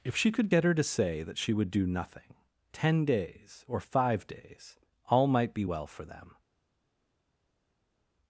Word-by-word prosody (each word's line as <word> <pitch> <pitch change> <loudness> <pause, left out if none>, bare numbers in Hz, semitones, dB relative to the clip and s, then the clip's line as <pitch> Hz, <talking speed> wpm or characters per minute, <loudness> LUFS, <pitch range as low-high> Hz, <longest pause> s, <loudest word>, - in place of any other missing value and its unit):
If 125 - -6
she 225 - +4
could 225 -2 0
get 175 -3 +4
her 175 0 +5
to 150 - +2
say 80 - -1
that - - -12
she 115 - -1
would 105 -3 -1
do 95 -2 0
nothing 90 -1 -7 0.4
ten 160 0 +2
days 100 - -3
or - - -4
five 125 -7 0
days - - -18 0.3
all 125 +3 +5
might 120 -3 +2
be 105 -2 -3
well 85 -6 -5
for - - -15
them. - - -19
120 Hz, 165 wpm, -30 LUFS, -, 0.4 s, her